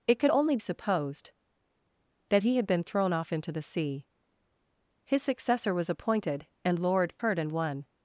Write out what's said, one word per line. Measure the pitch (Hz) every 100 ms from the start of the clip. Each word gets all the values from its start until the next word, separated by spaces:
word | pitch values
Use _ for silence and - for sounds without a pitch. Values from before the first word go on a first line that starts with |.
| -
It | 240
could | 285
only | 269 302 254
supposed | - 170 - 180 143 143 - _ _ _ _ _ _ _ _ _ _
that | 202
he | 214 254
had | 196
been | 175
thrown | 170 202 190
off | 165 165
into | 160 160
the | 156
sea. | - 185 151 139 - _ _ _ _ _ _ _ _ _
His | _ 269
successor | - 254 - 240 214
was | 180 170
appointed, | 165 - 220 165 143 - _
and | - 175
Lord | 180 190 175 -
Heard | 233 170
and | 156
won! | 160 160 139 143 _